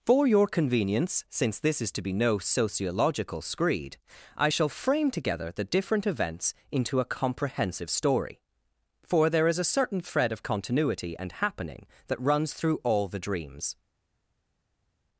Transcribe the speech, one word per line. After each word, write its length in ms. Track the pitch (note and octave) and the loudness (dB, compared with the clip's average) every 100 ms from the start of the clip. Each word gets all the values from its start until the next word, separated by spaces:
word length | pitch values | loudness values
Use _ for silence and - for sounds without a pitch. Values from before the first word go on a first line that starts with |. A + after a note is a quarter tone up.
For 220 | - C4 | 4 4
your 220 | C#4+ G#3 G3+ | 6 6 4
convenience, 760 | - C#3+ A#2+ G2 G#2+ F3+ - - | 2 2 4 4 2 0 -4 -6
since 300 | - A#2+ - | -2 0 2
this 200 | D3+ D3+ | -2 0
is 120 | A2 | -4
to 100 | - | -4
be 100 | F#2+ | -2
no 280 | F#2+ A#2+ G#2 | 0 2 2
sociological 1000 | - - A2 - F#2 F#2+ D3 D3+ F#2+ D#2+ | 0 0 0 0 -4 0 0 0 -4 -6
screed, 540 | - - E3+ G2 C#2 - _ - - | -8 -2 0 0 -4 -14 _ -20 -18
I 140 | - D3+ | -2 0
shall 220 | - D3+ | 2 0
frame 420 | - - D4 D4 | 0 0 2 0
together 400 | - A#2 E2 E2 | 0 -2 -4 -4
the 140 | - G2 | -4 0
different 400 | F#3 - G#3+ G3+ | -2 0 0 0
events 480 | C#3+ E2+ E2 - - _ | -2 -2 -2 -8 -8 _
into 300 | C#3 A#2+ C3 | -2 0 0
a 40 | B2 | -2
comprehensive 840 | - C3 B2+ C3+ - G2+ - E2+ | -2 -2 -2 -4 -2 -4 -2 -6
story. 500 | - D3 B2+ D2+ - _ _ _ _ _ _ | -2 0 0 -2 -10 _ _ _ _ _ _
For 260 | _ E3+ D#3 | _ 2 4
there 200 | D#3+ D#3+ | 4 2
is 100 | E3 | 2
a 120 | E3+ | 0
certain 300 | - C4 F#3+ | 0 0 -2
thread 320 | - D#3 B2 | -2 0 0
of 100 | A2 | 0
continuity 760 | - G#2 - C3 D3+ F#2+ F2 E2 | -2 -2 0 0 2 -2 -6 -6
and 160 | F#2 | -8
happening 520 | - G#3 - E2+ - - - - | -4 -4 -4 -10 -10 -18 -20 -8
that 120 | - | -2
runs 340 | B2+ D3 D#3 | 0 0 0
through 260 | - D#3+ D#3 | -2 -2 0
all 280 | B2 G#2+ G2 | 2 0 0
the 120 | G2 | -4
dreams. 560 | G2+ F#2 D2 C#2 - - _ _ _ _ _ _ _ _ _ _ _ _ _ | -4 -4 -4 -10 -12 -12 _ _ _ _ _ _ _ _ _ _ _ _ _